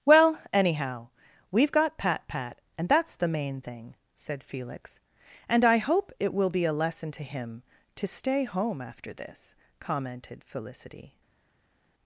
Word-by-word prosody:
"Well, 315 Hz, +2 st, +9 dB
anyhow, 140 Hz, -11 st, +1 dB, 0.4 s
we've 260 Hz, +9 st, +4 dB
got 315 Hz, 0 st, +3 dB
Pat -, -, 0 dB
Pat -, -, -7 dB, 0.2 s
and 170 Hz, +1 st, -4 dB
that's 330 Hz, +2 st, +4 dB
the 175 Hz, -, 0 dB
main 140 Hz, -4 st, -3 dB
thing," 120 Hz, -2 st, -13 dB, 0.2 s
said 145 Hz, -3 st, -6 dB
Felix. 125 Hz, -3 st, -10 dB, 0.5 s
"And 235 Hz, +1 st, +5 dB
I 230 Hz, 0 st, +8 dB
hope 340 Hz, -, +1 dB
it 200 Hz, -3 st, 0 dB
will 190 Hz, -1 st, +2 dB
be 180 Hz, -1 st, 0 dB
a 165 Hz, -, +2 dB
lesson 160 Hz, +1 st, -2 dB
to 150 Hz, +1 st, -9 dB
him 125 Hz, -4 st, -9 dB, 0.3 s
to 200 Hz, -, -1 dB
stay 265 Hz, +7 st, +3 dB
home 210 Hz, -, -3 dB
after 125 Hz, -, -12 dB
this," -, -, -9 dB, 0.3 s
commented 130 Hz, -5 st, -6 dB
Felicity. -, -, -10 dB
170 Hz, 150 wpm, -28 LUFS, -, 0.5 s, Well